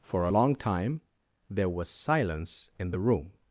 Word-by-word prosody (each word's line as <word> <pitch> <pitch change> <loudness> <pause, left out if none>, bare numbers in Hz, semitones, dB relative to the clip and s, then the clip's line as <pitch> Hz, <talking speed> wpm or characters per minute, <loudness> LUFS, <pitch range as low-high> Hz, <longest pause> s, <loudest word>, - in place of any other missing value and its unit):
For 90 -2 -2
a 90 - +1
long 120 +9 +4
time 110 - -2 0.5
there 100 -2 0
was 85 -1 -3
silence 85 - +1
in 90 -1 -5
the 90 - -3
room. 95 -5 +1
95 Hz, 170 wpm, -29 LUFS, 85-120 Hz, 0.5 s, long